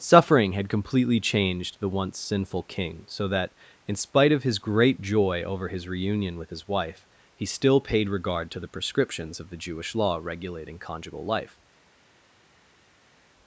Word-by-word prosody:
Suffering 150 Hz, -, +8 dB
had 100 Hz, 0 st, -3 dB
completely 120 Hz, +3 st, +2 dB
changed 90 Hz, -3 st, 0 dB
the 100 Hz, -, -2 dB
once 95 Hz, 0 st, -3 dB
sinful 95 Hz, -3 st, -3 dB
king, 80 Hz, -4 st, -7 dB
so 100 Hz, -, -4 dB
that, 95 Hz, -2 st, -1 dB, 0.3 s
in 105 Hz, -, -3 dB
spite 140 Hz, +8 st, +5 dB
of 150 Hz, -3 st, +4 dB
his 125 Hz, -5 st, +1 dB
great 115 Hz, +5 st, +4 dB
joy 95 Hz, -3 st, +1 dB
over 95 Hz, -2 st, -5 dB
his 90 Hz, -1 st, -8 dB
reunion 95 Hz, -1 st, -3 dB
with 80 Hz, -, -12 dB
his 85 Hz, -3 st, -12 dB
wife, -, -, -3 dB, 0.3 s
he -, -, -6 dB
still 135 Hz, 0 st, +4 dB
paid 110 Hz, -5 st, 0 dB
regard 90 Hz, -4 st, -3 dB
to -, -, -9 dB
the -, -, -10 dB
prescriptions 85 Hz, 0 st, -3 dB
of 85 Hz, +2 st, -15 dB
the 85 Hz, -, -11 dB
Jewish 85 Hz, 0 st, -7 dB
law 100 Hz, -7 st, +1 dB
regulating 85 Hz, -1 st, -9 dB
conjugal -, -, -11 dB
life. -, -, -4 dB
95 Hz, 160 wpm, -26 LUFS, 85-105 Hz, 0.3 s, Suffering